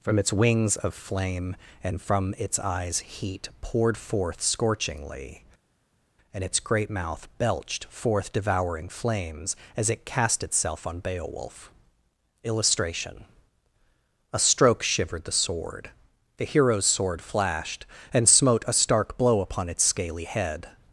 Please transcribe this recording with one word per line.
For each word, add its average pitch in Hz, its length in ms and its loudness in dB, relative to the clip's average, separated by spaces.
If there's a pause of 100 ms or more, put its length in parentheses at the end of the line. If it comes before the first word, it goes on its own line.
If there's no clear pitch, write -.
From 107 160 2
its 101 160 2
wings 113 440 4
of - 180 -2
flame 92 600 -4 (280)
and 92 180 -4
from 98 380 2
its 101 180 -2
eyes 90 420 -2
heat - 500 -8 (120)
poured 113 360 0
forth 92 440 -4
scorchingly, 71 1000 -4 (880)
and 98 100 -6
its 92 180 -2
great 107 320 0
mouth 85 380 -6 (120)
belched - 460 -2
forth - 500 0
devouring 92 560 0
flames 85 680 -4 (220)
as 113 120 2
it - 160 -4
cast - 380 2
itself - 420 -2
on 85 140 -6
Beowulf. - 720 -8 (720)
Illustration: 107 800 0 (1080)
A 110 60 -2
STROKE - 440 6
SHIVERED 85 400 -2
THE - 80 -8
SWORD - 600 -4 (480)
The 113 60 -2
hero's 120 400 4
sword 90 360 0
flashed, 90 640 -4 (280)
and 120 140 6
smote 123 400 6
a 123 60 -2
stark - 440 2
blow 123 220 4
upon 90 300 -4
its - 160 0
scaly 85 400 -2
head. 87 420 -4 (260)